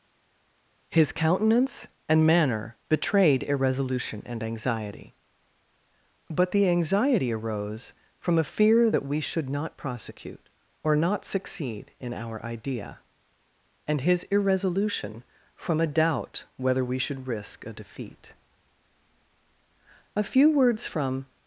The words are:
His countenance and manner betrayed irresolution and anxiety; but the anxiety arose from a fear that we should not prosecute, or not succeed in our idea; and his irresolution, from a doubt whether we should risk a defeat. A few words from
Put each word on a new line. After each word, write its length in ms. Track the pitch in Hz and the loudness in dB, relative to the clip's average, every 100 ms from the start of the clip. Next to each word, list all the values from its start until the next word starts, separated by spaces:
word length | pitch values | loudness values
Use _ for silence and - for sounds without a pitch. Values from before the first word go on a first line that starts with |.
| _ _ _ _ _ _ _ _ _ | _ _ _ _ _ _ _ _ _
His 220 | 165 151 | 2 2
countenance 760 | - 160 180 220 226 269 - - _ - | 2 0 2 4 2 2 -4 -16 _ 0
and 200 | 156 156 | 4 6
manner 500 | 175 147 110 113 - _ | 4 2 0 -6 -14 _
betrayed 540 | 151 - 202 180 135 | -2 2 4 4 4
irresolution 760 | 135 139 135 131 135 127 - 110 | 0 0 0 0 -2 -2 -4 -8
and 200 | - 117 | -8 -6
anxiety; 720 | 110 113 131 113 107 92 117 _ _ _ _ _ _ _ _ _ _ _ _ | -4 -2 -2 -2 -4 -10 -16 _ _ _ _ _ _ _ _ _ _ _ _
but 220 | 160 180 | 0 2
the 180 | 202 190 | 4 4
anxiety 640 | 175 151 196 269 226 127 | 2 2 2 2 2 0
arose 600 | 113 113 107 104 110 - _ _ _ | -2 -2 -2 -4 -6 -10 _ _ _
from 180 | - 165 | 0 2
a 60 | |
fear 480 | 151 - 214 233 233 | 0 2 4 6 4
that 160 | 160 | 2
we 160 | 139 151 | 0 -4
should 280 | 147 170 135 | -2 -4 -2
not 280 | 143 156 - | -4 -6 -6
prosecute, 720 | 143 123 - - - 98 _ _ _ _ | -8 -6 -10 -10 -12 -14 _ _ _ _
or 140 | 156 151 | 0 2
not 280 | 170 - | 2 -2
succeed 680 | - 190 - - 135 107 - _ | -2 -4 -4 -6 -6 -6 -12 _
in 120 | 123 | -8
our 320 | 98 117 110 | -6 -6 -8
idea; 540 | 117 117 139 123 98 - _ _ _ _ _ _ _ _ - | -8 -6 -6 -6 -8 -14 _ _ _ _ _ _ _ _ -4
and 140 | 147 | -2
his 240 | 143 180 | 0 0
irresolution, 960 | - 202 196 190 190 175 208 - - 117 - _ _ | 0 0 2 0 0 0 -2 -4 -8 -12 -16 _ _
from 260 | _ - 156 | _ -2 0
a 60 | 160 | 2
doubt 560 | 147 165 131 - - - - | 2 2 0 -4 -12 -14 -4
whether 280 | 127 127 | 0 0
we 140 | 123 127 | 0 -4
should 300 | - 135 131 | -4 -6 -6
risk 360 | 110 104 - | -6 -6 -12
a 80 | 113 | -12
defeat. 600 | 110 107 - 110 - - - _ _ _ _ _ _ _ _ _ _ _ _ _ _ _ - _ | -12 -14 -12 -12 -14 -20 -20 _ _ _ _ _ _ _ _ _ _ _ _ _ _ _ -20 _
A 140 | - | -4
few 260 | 208 262 302 | 2 4 6
words 340 | 294 254 214 | 6 2 2
from 420 | - - 135 131 131 _ | -4 -2 -2 -2 -6 _